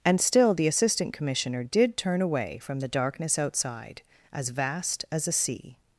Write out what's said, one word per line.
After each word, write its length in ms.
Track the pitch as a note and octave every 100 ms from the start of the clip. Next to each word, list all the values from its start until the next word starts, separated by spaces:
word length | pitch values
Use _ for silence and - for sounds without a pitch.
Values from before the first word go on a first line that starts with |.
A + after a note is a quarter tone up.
And 160 | F3 F#3
still 340 | - B3+ A#3+
the 140 | E3+ D#3
Assistant 460 | - A3+ - F3+
Commissioner 500 | - D3 C3 B2+ B2
did 360 | B2 G#3 A#3+ -
turn 240 | F#3+ F3+
away 360 | F#3 D3 F#2+ F2+
from 220 | - C3+
the 80 | C3+
darkness 500 | C#3 C3 - E3 -
outside, 640 | D3 - C3 A#2 - - _ _ _
as 180 | - B2
vast 540 | B2 C3+ D#3+ - - -
as 160 | D#3+ E3
a 40 |
sea. 480 | D#3+ - A#2 - B2 _